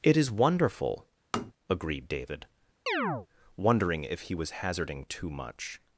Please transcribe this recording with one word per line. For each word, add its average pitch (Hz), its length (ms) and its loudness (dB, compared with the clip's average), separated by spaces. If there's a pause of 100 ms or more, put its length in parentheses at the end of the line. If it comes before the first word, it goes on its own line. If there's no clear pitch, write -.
"It 156 140 8
is 143 140 2
wonderful," 113 720 2 (640)
agreed 78 440 -2
David, 73 360 -6 (1080)
wondering 95 480 2
if 73 180 -6
he - 140 -4
was 80 260 -6
hazarding 78 440 -4
too - 260 -8
much. 65 480 -10 (180)